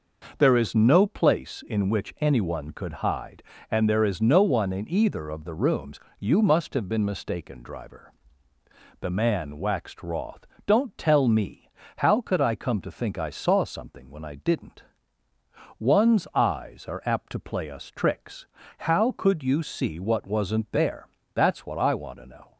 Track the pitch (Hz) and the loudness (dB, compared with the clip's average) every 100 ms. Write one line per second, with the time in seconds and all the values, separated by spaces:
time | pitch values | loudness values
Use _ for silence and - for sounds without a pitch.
0 | _ _ - - 139 123 113 110 113 165 | _ _ -20 2 4 6 4 4 6 6
1 | 202 - 160 90 65 - - 107 95 107 | 4 2 2 2 -4 -16 -4 0 2 0
2 | - - 151 139 87 82 73 - 90 76 | -2 -4 0 2 0 -4 -6 -8 -8 -4
3 | 107 71 57 - - - - 110 110 107 | -2 -4 -8 -16 -20 -20 -4 0 2 4
4 | 107 90 110 165 202 123 98 92 110 185 | 2 2 4 4 4 2 0 -2 -2 0
5 | 220 101 78 78 78 80 139 127 71 73 | 0 0 -6 -6 -8 -2 0 0 -6 -18
6 | - _ 98 180 208 160 - 131 92 110 | -20 _ 0 2 4 2 0 -4 -2 0
7 | 104 98 - 90 - 67 60 69 57 - | 0 -2 -6 -6 -6 -16 -12 -12 -12 -18
8 | - _ _ _ _ _ _ _ - _ | -20 _ _ _ _ _ _ _ -20 _
9 | 92 92 117 95 76 73 101 92 - - | -4 0 0 0 -4 -6 -4 -4 -6 -12
10 | 87 82 58 - - - - 220 269 - | -6 -4 -6 -12 -20 -12 0 0 0 -4
11 | 156 151 131 110 98 - _ _ - - | 2 4 4 2 0 -8 _ _ -20 -2
12 | 147 220 - 175 127 113 - 107 92 - | 0 0 0 0 0 0 -2 -2 -4 -6
13 | 117 92 78 - - 202 143 - 64 69 | -6 -4 -6 -4 0 0 0 -8 -14 -18
14 | 65 73 78 73 170 170 73 - - _ | -16 -12 -12 -6 -2 -2 -4 -20 -20 _
15 | _ _ _ _ _ - - - 110 170 | _ _ _ _ _ -20 -20 -4 2 4
16 | 233 220 - 139 113 71 60 - - 87 | 4 2 2 0 2 0 -8 -14 -10 -6
17 | - 117 _ 104 - 98 78 71 - - | -2 -4 _ -10 -4 -6 -6 -10 -14 -2
18 | 156 - - - - _ - - - 165 | -2 -2 -12 -20 -20 _ -20 -8 -2 2
19 | 240 - 190 170 131 147 156 - 117 80 | 0 2 0 0 0 0 -2 -4 -4 -2
20 | 98 110 101 107 95 110 110 143 156 - | -2 -2 0 -2 0 -2 -2 -2 -2 -4
21 | - _ _ - 165 - - 78 127 120 | -18 _ _ 0 0 0 -10 -2 -2 -2
22 | 71 64 64 - - | -6 -14 -18 -20 -20